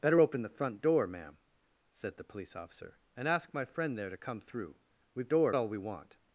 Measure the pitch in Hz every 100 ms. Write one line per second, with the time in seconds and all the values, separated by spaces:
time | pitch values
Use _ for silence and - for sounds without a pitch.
0 | 151 165 151 131 110 - 139 104 156 160
1 | 95 90 78 71 _ _ _ _ _ -
2 | 101 - - 104 87 90 85 - 85 _
3 | _ - 143 170 - 147 127 - 160 113
4 | 98 92 - 110 - 120 85 - _ _
5 | _ - 123 160 147 135 110 104 101 90
6 | 69 - _